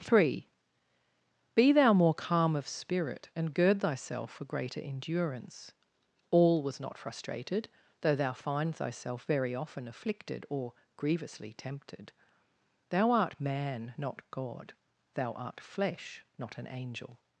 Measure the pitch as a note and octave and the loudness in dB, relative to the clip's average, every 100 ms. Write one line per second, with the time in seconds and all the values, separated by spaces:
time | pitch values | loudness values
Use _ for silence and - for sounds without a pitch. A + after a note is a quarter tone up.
0 | - A3 D3+ B2+ - _ _ _ _ _ | 6 4 4 0 -10 _ _ _ _ _
1 | _ _ _ _ _ - C4 D4 C4 G3 | _ _ _ _ _ 4 8 8 8 8
2 | E3 D3+ - E3+ E3 D3+ C#3 - - F3+ | 6 4 0 2 2 0 -4 -12 -4 -2
3 | D3 - - - D#3+ C#3+ F3+ G3+ F#3+ C3+ | -2 -6 -10 -6 -4 4 4 4 0 -2
4 | - A#2+ A#2 - C#3 C#3 B2+ D3+ D3+ C3+ | -6 -6 -6 -10 -6 -4 -4 -6 -8 -8
5 | C3+ E3+ E3+ B2+ - - - _ _ _ | -4 -2 -2 -4 -12 -18 -20 _ _ _
6 | _ _ _ E3+ E3+ E3 C#3 - C3+ - | _ _ _ 6 8 6 0 -6 -10 -8
7 | C#3 - - B2 B2+ G3 - _ _ _ | -10 -8 -8 -8 -4 -4 -4 _ _ _
8 | E3 C#3 C#3 B2+ D3+ C#3+ D#3+ D#3 C3 - | 2 2 0 -2 -4 0 -2 -2 -6 -6
9 | C3 B2 - C#3+ B2+ B2 D#3 - A#2+ - | -8 -6 -2 0 0 -4 -6 -10 -12 -8
10 | A3 G#3 - C3 - C#3+ B2 _ _ - | -6 -6 -8 -10 -6 -6 -6 _ _ -4
11 | D3 E3 B2+ - G#2+ - C3 C#3 - - | -2 -2 -4 -12 -14 -10 -10 -10 -12 -16
12 | G#2 _ _ _ _ _ _ _ _ F3+ | -18 _ _ _ _ _ _ _ _ 2
13 | A3+ A#3+ F3+ - C#3 C#3 C#3+ B2 A#2+ B2 | 4 4 2 -2 -4 -2 -4 -6 -8 -6
14 | C#3 - _ - B2+ B2+ - - _ _ | -6 -8 _ -8 -8 -10 -14 -20 _ _
15 | _ - B2 - A#2+ - - - G3 C3+ | _ -6 -4 -6 -10 -12 -12 -4 -2 -4
16 | - - _ - A#2+ - B2 B2+ B2+ A#2 | -14 -18 _ -12 -12 -10 -10 -8 -8 -10
17 | - A#2+ _ _ | -12 -18 _ _